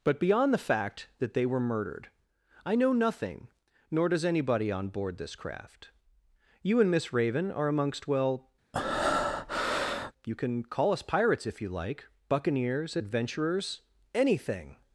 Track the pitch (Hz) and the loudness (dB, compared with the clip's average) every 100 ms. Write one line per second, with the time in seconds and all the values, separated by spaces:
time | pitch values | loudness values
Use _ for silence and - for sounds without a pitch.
0 | - 139 180 214 277 247 - 110 101 - | 0 2 4 4 4 2 2 0 0 -6
1 | - _ 120 131 123 127 120 110 95 - | -20 _ -2 0 2 2 0 0 -4 -8
2 | - _ _ _ _ - - 233 262 247 | -14 _ _ _ _ -12 -2 2 4 4
3 | 226 - 95 80 - _ _ _ _ 156 | 2 0 -8 -8 -16 _ _ _ _ 0
4 | 170 170 175 170 131 113 107 95 95 98 | 2 2 2 0 2 2 2 -2 -4 -4
5 | 98 90 73 - 80 58 - - - _ | -4 -6 -10 -8 -8 -8 -14 -20 -20 _
6 | _ _ _ _ _ _ 180 240 196 165 | _ _ _ _ _ _ 2 6 6 4
7 | - 123 117 127 190 - 147 147 143 - | 2 2 2 2 -2 -2 0 2 0 -2
8 | - 135 135 131 - _ _ - - - | -2 0 2 0 -8 _ _ -6 -4 0
9 | - - - - - - - - - - | 0 2 0 -4 -6 -4 -2 -2 -4 -6
10 | - _ - 110 127 120 117 - 170 180 | -10 _ -8 -4 -2 -4 -4 0 0 0
11 | - 170 226 156 113 - 101 90 87 - | 0 2 2 2 -2 -6 -6 -4 -4 -6
12 | - _ _ 139 160 135 123 131 160 170 | -12 _ _ 0 2 0 0 -2 -4 -6
13 | 104 117 117 - 156 185 185 - _ _ | -2 -2 -2 -2 -2 -2 -6 -12 _ _
14 | _ 226 277 175 - 98 71 - _ | _ 0 2 2 -2 -6 -10 -20 _